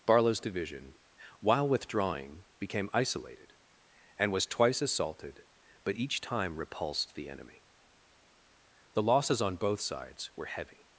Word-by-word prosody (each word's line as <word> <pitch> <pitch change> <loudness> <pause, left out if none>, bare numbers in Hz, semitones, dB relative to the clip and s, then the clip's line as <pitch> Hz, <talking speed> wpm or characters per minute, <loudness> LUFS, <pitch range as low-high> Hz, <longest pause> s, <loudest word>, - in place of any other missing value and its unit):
Barlow's 115 -1 +7
division, 90 - -7 0.4
while 115 +8 +4
withdrawing, 95 - -1
became 100 0 -3
isolated, 125 +2 -1 0.6
and 105 0 +3
was 95 -1 +3
twice 120 +6 +4
assaulted, 130 - -2 0.4
but 100 - -1
each 125 +5 -1
time 95 -10 -3
repulsed - - -3
the - - -9
enemy. - - -16 1.3
The 110 - +2
losses 135 +2 +4
on 100 -4 0
both 100 +3 0
sides 105 - -5
were - - -8
heavy. - - -9
105 Hz, 125 wpm, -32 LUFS, 95-120 Hz, 1.3 s, Barlow's